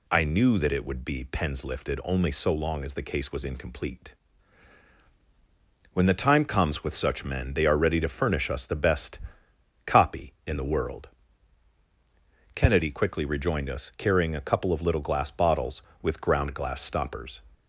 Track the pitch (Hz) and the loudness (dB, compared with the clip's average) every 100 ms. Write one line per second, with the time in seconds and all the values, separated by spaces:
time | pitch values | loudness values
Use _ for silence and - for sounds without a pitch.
0 | _ 85 76 85 127 104 73 69 67 65 | _ 0 2 2 4 4 0 -2 -4 -6
1 | 65 67 62 - 80 67 67 64 - 71 | -6 -8 -6 -4 -4 -4 -6 -8 -6 -6
2 | - 92 85 - 101 78 78 76 69 - | -2 0 2 2 0 0 -2 -4 -6 -8
3 | 69 76 67 67 69 64 - - - 92 | -6 -6 -4 -6 -6 -8 -12 -8 -8 -8
4 | - _ _ _ _ _ - - _ _ | -18 _ _ _ _ _ -20 -20 _ _
5 | _ _ _ _ _ _ _ _ _ - | _ _ _ _ _ _ _ _ _ 2
6 | 92 92 139 147 151 104 80 73 78 - | 4 4 4 4 4 2 2 0 -2 0
7 | 76 69 - 67 64 69 78 76 80 82 | 0 -2 -6 -6 -4 0 2 4 4 2
8 | 78 - 127 78 - 69 - 78 80 78 | -2 -2 0 0 -2 -4 -4 0 2 2
9 | - - - - _ _ _ _ - 117 | 0 -4 -14 -16 _ _ _ _ 4 6
10 | 85 - - _ - 76 67 76 65 62 | 6 -2 -14 _ -6 -4 0 0 -2 -8
11 | - _ _ _ _ _ _ _ _ _ | -16 _ _ _ _ _ _ _ _ _
12 | _ _ _ _ _ - 131 95 78 - | _ _ _ _ _ 2 4 6 2 0
13 | 101 - 73 73 82 78 67 60 - - | -2 0 -2 0 0 -2 -4 -6 -8 -2
14 | 104 92 82 78 - - 95 78 85 80 | 2 4 2 -2 -2 0 0 0 0 0
15 | 73 73 67 - 85 73 65 - - _ | -2 -2 -2 2 2 4 0 -8 -14 _
16 | 82 - - 73 71 71 65 65 - 80 | -4 -2 0 0 0 -6 -6 -2 -2 -2
17 | 67 - 60 - - _ | -4 -8 -12 -16 -20 _